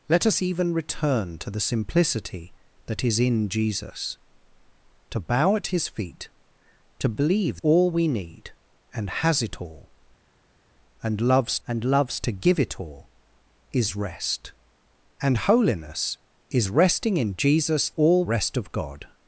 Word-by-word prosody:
Let 170 +5 +4
us 220 - +3
even 180 -1 0
return 140 - -1
to - - -8
the 105 +1 -5
simplicity 110 - 0 0.3
that 110 - -5
is 115 -2 +2
in 115 -4 +2
Jesus. 110 0 -3 0.9
To - - -3
bow 135 - +2
at 215 - -2
His 175 -3 0
feet, 95 -6 -9 0.7
to - - +1
believe 160 - 0
all 170 +3 +5
we 170 -1 +1
need, 95 - -5 0.4
and 105 -4 -5
has 160 - +2
it 110 - -6
all, 80 -4 -14 1.1
and 110 -1 -2
loves 130 0 +3
and 115 -1 -3
loves 140 0 +2
to 120 - -2
give 175 - +2
it 135 -8 -1
all, 75 -6 -12 0.6
is 110 -6 0
rest. 100 -4 -4 0.7
And 135 -4 +2
holiness 115 - +1 0.3
is 115 -7 +1
resting 185 - +3
in 105 - -1
Jesus 150 - +3
all 175 +4 +5
rest 115 - -1
of - - -4
God. - - -7
125 Hz, 140 wpm, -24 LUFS, 105-165 Hz, 1.1 s, all